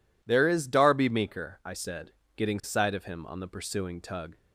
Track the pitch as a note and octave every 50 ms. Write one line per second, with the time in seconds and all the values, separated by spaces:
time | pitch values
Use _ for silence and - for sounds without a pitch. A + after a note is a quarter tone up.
0 | _ _ _ _ _ - A#2 C3 C#3+ E3 F3 E3+ C#3+ B2+ B2+ C3+ C#3+ D3 C#3+ C3+
1 | C3+ B2 A2+ A2+ G#2 G2 - F#2+ E2 C#2+ - _ _ F2+ F#2 - - F#2+ F2 D#2+
2 | - - _ _ _ _ _ - A2 G#2 G#2 G2 - - - A2+ G#2 G2+ G2 F#2+
3 | - G2+ F2+ E2+ D#2 - D2+ F#2 F#2 F2+ - G2 - - - G#2 F#2+ F2+ F2 E2+
4 | - - F#2+ F2+ D#2+ E2+ F2 _ _ _